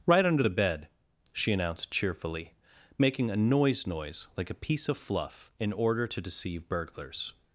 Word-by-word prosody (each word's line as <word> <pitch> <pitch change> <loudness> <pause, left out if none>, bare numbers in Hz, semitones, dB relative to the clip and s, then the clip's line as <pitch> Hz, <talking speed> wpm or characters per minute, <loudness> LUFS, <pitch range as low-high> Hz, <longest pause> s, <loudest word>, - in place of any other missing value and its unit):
"Right 175 +2 +9
under 155 -6 +5
the 135 - +4
bed," 85 -6 +1 0.4
she 110 - +2
announced 85 -4 -1
cheerfully, 80 0 -2 0.5
"making 135 -4 +4
a - - -3
noise 130 +2 +4
noise 80 -4 -5
like - - -4
a - - -10
piece 155 -1 -1
of 145 - +1
fluff - - -5
in 105 -2 -1
order 115 +1 +2
to 120 - -3
deceive 85 -2 -5
burglars." 85 -3 -5
105 Hz, 165 wpm, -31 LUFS, 85-135 Hz, 0.5 s, Right